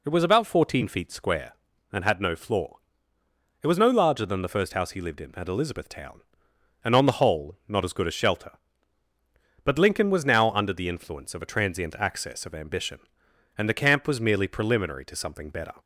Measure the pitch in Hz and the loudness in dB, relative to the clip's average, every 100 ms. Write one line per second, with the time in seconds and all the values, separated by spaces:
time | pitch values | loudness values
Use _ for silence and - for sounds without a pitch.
0 | 147 170 165 220 220 175 156 135 107 95 | 0 2 6 4 4 2 2 2 0 -4
1 | 87 - 101 80 62 _ _ _ _ 101 | -8 -6 -2 -2 -4 _ _ _ _ -2
2 | 98 92 95 85 - 104 - - _ _ | 0 0 0 -2 -2 -2 -2 -12 _ _
3 | _ _ _ _ _ _ 147 175 233 240 | _ _ _ _ _ _ -2 4 4 6
4 | 165 120 101 98 90 104 92 95 87 95 | 4 2 -2 -2 -2 -2 -2 -2 -4 -6
5 | 87 78 69 90 90 95 151 - - - | -8 -8 -14 -10 -4 -4 -4 -6 -12 -14
6 | 69 - _ _ _ _ _ _ 117 127 | -16 -18 _ _ _ _ _ _ 4 6
7 | 139 - 127 82 73 - - 104 90 - | 6 4 2 2 -4 -16 -4 -2 -2 -2
8 | 85 - 110 87 - _ _ _ _ _ | -4 0 0 0 -8 _ _ _ _ _
9 | _ _ _ _ _ _ - 139 202 196 | _ _ _ _ _ _ -2 4 4 4
10 | 202 190 139 113 113 101 101 87 87 87 | 2 2 4 6 6 2 -2 -2 -4 -6
11 | - 73 78 85 82 110 101 87 82 95 | -10 -12 -10 -12 -6 -2 -2 -2 -8 -4
12 | 98 - - - - 80 78 90 - - | -4 -4 -12 -12 -12 -12 -8 -6 -8 -12
13 | _ _ _ _ _ - 107 - 143 143 | _ _ _ _ _ -6 -4 0 2 2
14 | - 131 113 101 95 - 110 117 87 67 | 0 -2 0 2 0 -2 0 0 -2 -8
15 | 67 - - - 76 85 78 - | -12 -10 -10 -10 -10 -10 -10 -12